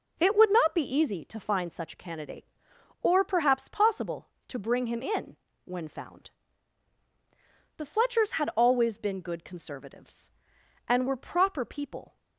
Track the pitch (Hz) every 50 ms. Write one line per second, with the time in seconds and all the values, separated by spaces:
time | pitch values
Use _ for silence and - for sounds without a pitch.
0 | _ _ _ _ 330 392 427 415 440 403 392 440 571 622 - 359 269 - 247 285
1 | 320 240 208 165 - _ - 220 - - 208 185 180 175 - - 165 - - -
2 | - 185 165 156 151 139 147 147 _ _ _ _ _ _ _ _ _ _ - _
3 | - 339 359 381 381 - - 349 294 302 269 - - - - - 415 453 415 -
4 | 240 175 156 123 - _ _ _ _ - - 240 185 220 240 254 254 226 233 233
5 | 233 339 427 - - - 151 _ _ _ _ _ _ - 180 180 160 156 - 156
6 | 127 - - - _ - _ _ _ _ _ _ _ _ _ _ _ _ _ _
7 | _ _ _ _ _ _ _ _ _ _ _ _ _ _ _ - 302 - - 427
8 | 480 508 - 453 440 - - - 302 - - - 240 247 262 247 233 233 214 -
9 | - 202 196 190 175 175 170 170 _ - 180 175 - - 143 135 139 139 - -
10 | - - - - - - _ _ _ _ _ _ _ _ _ _ _ - 247 254
11 | 254 254 269 254 - - - 349 370 392 _ 302 233 - - - 285 _ - 143
12 | - - _ _ _ _ _